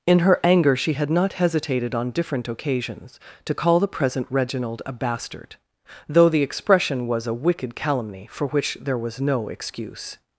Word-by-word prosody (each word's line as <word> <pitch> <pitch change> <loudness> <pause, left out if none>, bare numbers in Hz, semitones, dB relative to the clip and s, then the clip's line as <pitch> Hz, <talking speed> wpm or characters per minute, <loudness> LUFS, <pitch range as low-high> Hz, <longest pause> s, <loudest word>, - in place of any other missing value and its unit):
In 180 0 +7
her 180 +1 +5
anger 170 -6 +6
she 150 +5 0
had 150 0 -2
not 180 +4 +2
hesitated 150 -9 0
on 120 +1 -2
different 140 -5 -3
occasions 125 +1 -5 0.2
to - - -2
call 170 +1 +3
the 200 - +1
present 130 -7 -2
Reginald 125 -3 -2
a 135 - -7
bastard, 120 -1 -6 0.5
though 170 +2 +7
the 155 -2 +2
expression 140 -4 +2
was 120 -1 -2
a 115 - -2
wicked 130 -2 -2
calumny 110 -10 -3
for 145 - -3
which 145 +1 -1
there 135 -3 -2
was 115 +2 -7
no 135 -6 -1
excuse. - - -9
135 Hz, 175 wpm, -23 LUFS, 120-165 Hz, 0.5 s, In